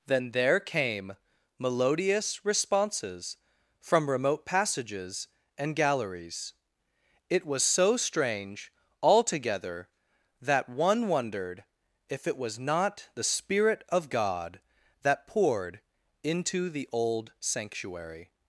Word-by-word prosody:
Then 130 Hz, -3 st, +1 dB
there 125 Hz, +9 st, +4 dB
came 115 Hz, -, -2 dB, 0.4 s
melodious 150 Hz, +12 st, +1 dB
responses 205 Hz, -, 0 dB, 0.4 s
from 160 Hz, -4 st, +2 dB
remote 135 Hz, +3 st, 0 dB
passages 115 Hz, -, -1 dB, 0.3 s
and 150 Hz, +2 st, -3 dB
galleries. 100 Hz, -, -1 dB, 0.8 s
It 180 Hz, 0 st, +1 dB
was 135 Hz, -3 st, +1 dB
so 195 Hz, +6 st, +6 dB
strange 100 Hz, -, -2 dB, 0.3 s
altogether 120 Hz, -, +3 dB, 0.5 s
that -, -, +2 dB
one 200 Hz, -, +2 dB
wondered 105 Hz, -, -3 dB, 0.4 s
if -, -, -7 dB
it -, -, -1 dB
was 110 Hz, 0 st, -5 dB
not 170 Hz, +10 st, -1 dB
the -, -, -2 dB
Spirit 210 Hz, +2 st, +2 dB
of 175 Hz, -5 st, 0 dB
God 90 Hz, -5 st, -2 dB, 0.4 s
that -, -, +1 dB
poured -, -, 0 dB, 0.4 s
into 180 Hz, +3 st, -1 dB
the 145 Hz, -5 st, -7 dB
old 115 Hz, -1 st, -2 dB
sanctuary." 85 Hz, -4 st, -5 dB
135 Hz, 105 wpm, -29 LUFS, -, 0.8 s, so